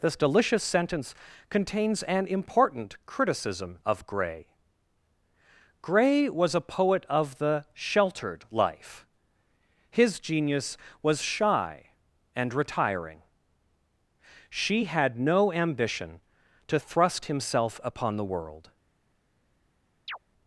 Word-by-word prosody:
This 165 - +1
delicious 220 - +3
sentence 175 -7 -1 0.3
contains 210 0 0
an 190 +2 0
important 185 - +1
criticism 90 -3 -3
of 110 0 -2
Gray. 90 -5 -5 1.3
Gray 270 - +4
was 175 0 +1
a 175 - +3
poet 190 +1 +1
of 145 -3 0
the 150 0 0
sheltered 200 -3 0
life. - - -2 0.8
His 235 -6 +4
genius 145 -5 -1 0.3
was 155 -2 +2
shy 205 - 0 0.4
and 125 0 -2
retiring. 90 - -2 1.3
She 220 +4 +1
had 140 - 0
no 185 +9 +4
ambition 120 - -2 0.5
to 155 - +2
thrust 170 +4 +1
himself 120 -6 -1
upon 120 -3 -3
the 105 -2 -4
world. 85 -2 -8
150 Hz, 95 wpm, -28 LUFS, 115-190 Hz, 1.3 s, Gray